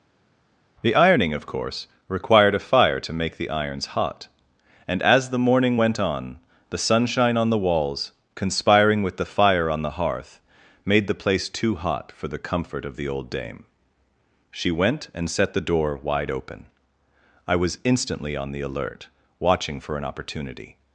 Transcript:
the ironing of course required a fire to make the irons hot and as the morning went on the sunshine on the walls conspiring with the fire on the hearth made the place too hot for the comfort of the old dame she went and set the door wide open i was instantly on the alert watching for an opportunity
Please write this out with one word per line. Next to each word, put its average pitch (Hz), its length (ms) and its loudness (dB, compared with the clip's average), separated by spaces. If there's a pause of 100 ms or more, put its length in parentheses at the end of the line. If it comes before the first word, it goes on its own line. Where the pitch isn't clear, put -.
(800)
the 110 120 2
ironing 139 400 4
of 71 120 -8
course - 420 -8 (200)
required 101 460 6
a 95 60 0
fire 87 400 4
to - 120 -10
make 82 240 -4
the 85 140 -6
irons 71 360 -6
hot - 420 -4 (580)
and 92 160 -2
as 127 280 4
the 123 80 -2
morning 123 420 2
went 113 220 2
on 67 380 -4 (320)
the - 80 -6
sunshine 117 600 2
on 113 120 0
the 110 140 0
walls 78 480 -2 (240)
conspiring 104 680 4
with 92 160 -4
the 87 140 -4
fire 92 380 4
on 78 120 -2
the 76 160 -6
hearth 71 420 -4 (440)
made 101 240 4
the 101 140 -4
place 98 260 0
too 110 280 -2
hot 80 360 -6
for - 160 -10
the 71 100 -8
comfort 80 460 -4
of 69 140 -10
the 71 100 -6
old 67 220 -6
dame 60 340 -10 (880)
she - 200 -2
went 104 420 0
and 82 160 -6
set - 240 -2
the 85 80 -2
door 76 400 -2
wide 73 280 -4
open 65 360 -10 (840)
i 90 80 0
was 87 280 0
instantly 90 520 -2
on 69 160 -6
the 69 100 -8
alert 69 460 -8 (320)
watching 85 400 0
for 76 160 -8
an 71 80 -6
opportunity 67 720 -12 (200)